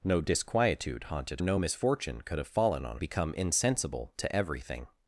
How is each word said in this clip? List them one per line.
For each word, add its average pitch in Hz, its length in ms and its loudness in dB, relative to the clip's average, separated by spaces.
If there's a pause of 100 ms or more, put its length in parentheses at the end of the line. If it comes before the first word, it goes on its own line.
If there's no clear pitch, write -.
No 92 160 4
disquietude 80 840 2
haunted 69 360 -4
no 95 180 4
misfortune 92 640 0
could 80 180 -4
have 71 100 -4
fallen 92 360 2
on 60 160 -6
become 80 360 -2
insensible 82 840 0
to - 180 -4
everything. 69 540 -4 (200)